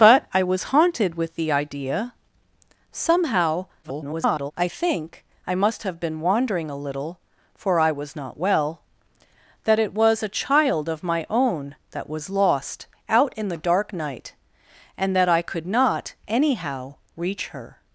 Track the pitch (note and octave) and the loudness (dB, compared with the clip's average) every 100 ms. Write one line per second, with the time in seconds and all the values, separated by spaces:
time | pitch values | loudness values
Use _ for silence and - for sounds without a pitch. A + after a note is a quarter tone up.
0 | A3 C4 - F#3+ F3+ F#3 - C#4 F4 - | 10 8 4 0 2 -2 2 2 2 2
1 | F#3+ E3 E3 - D#3 D3 D3 C#3+ C3+ D#3 | -2 0 -4 -2 0 0 -2 -6 -2 -2
2 | B3 _ _ _ _ _ _ _ _ - | -4 _ _ _ _ _ _ _ _ -6
3 | - F4 D#4 G#3+ E3 E3 F#3 _ - C#3+ | 0 2 2 2 0 0 -6 _ -10 -8
4 | C#3+ D#3+ A3+ D#3 C#3+ - F3+ - F4 A3 | -6 -2 -2 -2 -4 -2 -4 0 -2 -2
5 | D#3+ - _ _ - F#3 G3+ - G#3 E3+ | -6 -14 _ _ -4 0 0 0 -8 -4
6 | E3 D#3+ E3 G#3+ B3+ F#3 D#3 C#3+ C#3+ C3+ | -6 -2 0 0 0 -2 -4 -6 -6 -6
7 | D3+ F3 _ _ _ _ G3+ F3 D#3+ C#3+ | -8 -10 _ _ _ _ 0 2 2 0
8 | D3 D#3 C3+ - F#3 F3+ D3 E3 _ _ | -6 -8 -10 -4 0 2 0 -6 _ _
9 | _ _ _ _ _ _ - G#3+ A3 G3+ | _ _ _ _ _ _ 0 2 2 2
10 | A3 A3 G#3 - - C#4+ D4+ E3 D3+ D#3+ | 2 2 -2 -6 2 2 4 0 -2 -4
11 | F3+ E3+ - A3+ C4 D#3+ C#3+ - _ D3 | -2 -2 0 0 0 0 -6 -12 _ -10
12 | - D3+ D3 G3 G3 C#3 - - - _ | -6 -8 -4 2 2 2 -2 -14 -18 _
13 | - A3 C#4 - G#3 E3 F3 F3+ G#3 F3+ | 0 2 2 -2 -4 -2 0 0 0 -6
14 | D3+ C3 - _ _ _ _ - - - | -6 -8 -14 _ _ _ _ -20 -20 -4
15 | G3 F#3 F3+ E3+ F3 E3+ D#3+ A3+ B3+ D#3+ | 0 2 4 2 0 -6 -2 0 2 0
16 | - - - A#3 D4+ G#3+ E3 C3+ C3 C#3+ | -6 -18 -2 2 2 0 -4 -6 -8 -14
17 | _ - F3 G3 - C#3+ A#2+ - _ | _ -6 -4 -4 -8 -10 -12 -16 _